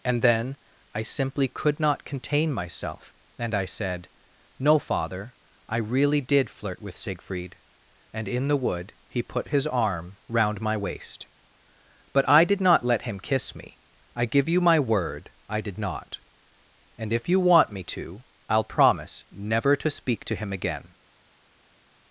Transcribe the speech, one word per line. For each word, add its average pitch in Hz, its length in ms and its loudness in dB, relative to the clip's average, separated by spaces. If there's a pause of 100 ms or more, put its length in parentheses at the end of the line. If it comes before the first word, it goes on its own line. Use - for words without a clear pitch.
And 123 180 0
then 120 360 2 (360)
I 117 80 -4
simply 135 460 0
could - 320 -2
not 151 240 0
contain 147 480 -2
myself, 87 640 -6 (240)
and 117 160 -2
I 98 120 0
said: 92 420 -4 (500)
"No, 147 220 4
Father, 92 540 -4 (340)
I 117 100 -2
really 135 440 2
did 131 280 2
flirt - 320 -8
with 101 160 -10
Siegfried, 90 600 -6 (560)
and 110 140 -4
in 123 200 -2
the 147 80 2
wood 98 380 -2 (140)
he 120 140 -2
put - 280 -4
his 143 180 0
arm 95 480 -2 (120)
round 107 340 0
my 110 160 0
waist; - 500 -6 (840)
but 135 140 2
I 151 180 6
did 190 160 0
not 175 240 4
let 120 160 2
him 101 180 -6
kiss - 340 -2
me, - 240 -16 (380)
I 120 80 0
give 139 240 2
you 175 140 2
my 165 180 6
word 92 520 0 (180)
I 107 100 -2
did 95 180 -6
not. 95 420 -6 (760)
And 110 140 -4
if 117 160 -2
you 185 120 4
want 175 320 4
me 95 120 -6
to 92 400 -8 (240)
I'll 110 160 2
promise 101 680 2
never 113 460 0
to - 140 -4
speak - 340 -4
to 107 120 -4
him 98 180 -6
again." 87 400 -6 (1160)